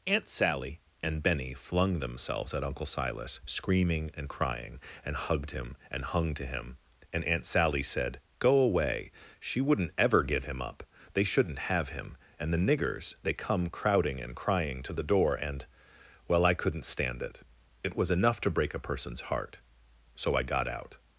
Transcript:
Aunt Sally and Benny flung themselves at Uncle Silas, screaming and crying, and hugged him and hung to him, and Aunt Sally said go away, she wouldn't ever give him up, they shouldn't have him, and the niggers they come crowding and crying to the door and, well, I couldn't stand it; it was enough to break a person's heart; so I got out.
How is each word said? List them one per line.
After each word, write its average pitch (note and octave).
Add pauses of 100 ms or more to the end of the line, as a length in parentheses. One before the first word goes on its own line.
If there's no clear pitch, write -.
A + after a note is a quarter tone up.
Aunt G#3
Sally D2 (220)
and D#2
Benny C#2+
flung F2+
themselves A#1+
at C#2
Uncle C#2
Silas, A1+
screaming E2+
and C#2+
crying, A1+ (240)
and D2+
hugged D2+
him B1+ (160)
and C2
hung D#2+
to C2+
him, B1 (340)
and E2
Aunt D#2+
Sally D2+
said - (180)
go C3+
away, D#2+ (300)
she -
wouldn't D3+
ever G#2+
give C#2
him C2
up, G#1+ (280)
they G2+
shouldn't F#2+
have E2
him, G#1+ (240)
and D#2+
the G2+
niggers A#1+ (100)
they D2+
come F2+
crowding D#2+
and A#1+
crying D#2
to -
the D#2+
door D#2+
and, C#2+ (640)
well, F2
I F2+
couldn't D#2+
stand B1+
it; - (400)
it -
was F2+
enough G#2
to E2
break D2+
a -
person's B1+
heart; - (560)
so D#2
I C2
got B1+
out. A1+ (180)